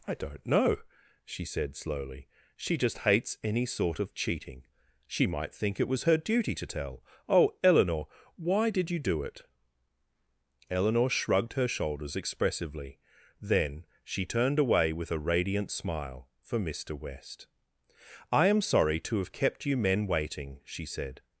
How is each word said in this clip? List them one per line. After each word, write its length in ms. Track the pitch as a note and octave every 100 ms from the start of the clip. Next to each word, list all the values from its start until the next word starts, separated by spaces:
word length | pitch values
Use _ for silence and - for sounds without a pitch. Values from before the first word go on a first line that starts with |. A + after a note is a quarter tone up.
"I 100 | -
don't 280 | E3+ D2 D2
know," 360 | - D#3+ C4 D#2 - _ _ _
she 220 | - -
said 300 | E2+ - D2
slowly. 520 | - D#2+ C#2+ C2+ C2 - _ _ _
"She 180 | -
just 240 | D#3+ B2 -
hates 380 | A2 G#2+ - -
any 220 | A2 A2+
sort 340 | B2 - F2+ D#2
of 160 | G2
cheating. 500 | - - E2 - C2 - _ _ _
She 220 | _ - G#2+
might 260 | D2+ D#2
think 260 | - G#2 G2
it 80 | A#2+
was 160 | B2+
her 140 | - D#3+
duty 380 | - A#3 G#3
to 100 | D#2+
tell. 380 | D2+ D#2+ C#2 C2 _ - -
Oh, 280 | F#3 D#3 -
Eleanor, 440 | F#3 D#3 F2+ D#2+ - - -
why 340 | - E3 G3 A3+
did 200 | F#3+ E3+
you 100 | F3
do 240 | B2+ D#2+
it?" 200 | C2+ - - _ _ _ _ _ _ _ _ _ _ _ _
Eleanor 400 | F#2 G2+ A#2 B2+
shrugged 440 | - - G2 A#2
her 140 | - B2
shoulders 480 | - D#2 D2 D2
expressively. 840 | F#2+ - - G2 - D#2+ D2 C#2 - _ _ _ _
Then 440 | G2+ G2 D2 D2 - _
she 220 | - -
turned 340 | F#2 A#2 B2+ C#3+
away 340 | C3 F#2+ E2
with 180 | D#2+ E2
a 80 | D#2+
radiant 500 | D2+ F2 F#2 G2+ G#2
smile 600 | - F#2+ D#2+ C#2 C2 - _
for 180 | - A#2
Mister 360 | F2 - -
West. 520 | D2 C#2+ C2 - - - _ _ _ _ _ - - -
"I 160 | B2 F3+
am 140 | G#3+
sorry 380 | - G#2+ D#2 D#2+
to 160 | - G#2
have 140 | F2+
kept 340 | - C3+ -
you 120 | C#3+ C3+
men 300 | G2 G2 G2+
waiting," 540 | E2 D2+ - C#2 C#2
she 220 | - - D#2+
said. 340 | - C#2 C2 _ _